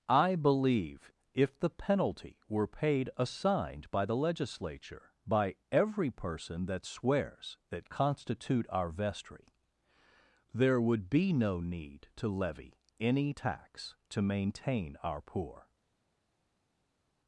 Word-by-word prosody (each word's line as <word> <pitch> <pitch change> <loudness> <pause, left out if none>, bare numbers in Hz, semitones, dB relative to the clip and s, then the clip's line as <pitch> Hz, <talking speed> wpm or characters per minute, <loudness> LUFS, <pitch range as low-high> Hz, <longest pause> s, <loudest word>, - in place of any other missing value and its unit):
I 185 +1 +7
believe 130 - +3 0.2
if 140 +1 +3
the 175 - +1
penalty 195 +2 -1
were 105 -1 +1
paid 140 +1 +1
assigned 125 - 0
by 100 -1 +2
the 115 - 0
legislature 160 +2 -4
by 105 -4 +2 0.2
every 200 -6 +3
person 85 -3 -6
that 95 -1 -5
swears - - -1
that - - -9
constitute 135 -3 0
our 90 -2 0
vestry, 105 +5 -6 1.0
there 130 +1 +5
would 115 -5 +2
be 180 +5 +4
no 105 - +2
need 85 -5 -8
to 110 - -2
levy 95 -5 -4 0.3
any 140 +5 +3
tax 145 - -6
to 105 - -1
maintain 100 - -1
our - - -4
poor." - - -8
115 Hz, 115 wpm, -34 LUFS, 95-140 Hz, 1.0 s, I